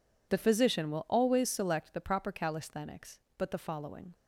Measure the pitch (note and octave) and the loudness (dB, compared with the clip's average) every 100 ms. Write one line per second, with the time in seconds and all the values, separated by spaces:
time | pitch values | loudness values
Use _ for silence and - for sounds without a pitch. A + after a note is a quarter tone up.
0 | _ _ _ G3 A3 A3 B3+ - D#3 D3+ | _ _ _ 2 4 6 4 2 -2 -4
1 | - A3+ B3+ B3+ B3 - F#3+ D#3+ - E3+ | 0 2 4 4 2 0 0 0 -2 -10
2 | - G3 G3+ - E3 D#3 - D3+ D3+ - | -2 -2 -2 -4 -4 -4 -8 -10 -10 -12
3 | - - _ - F#3+ F3 - D#3 D3 - | -18 -20 _ -6 -4 -4 -6 -8 -8 -12
4 | F3+ E3+ | -16 -20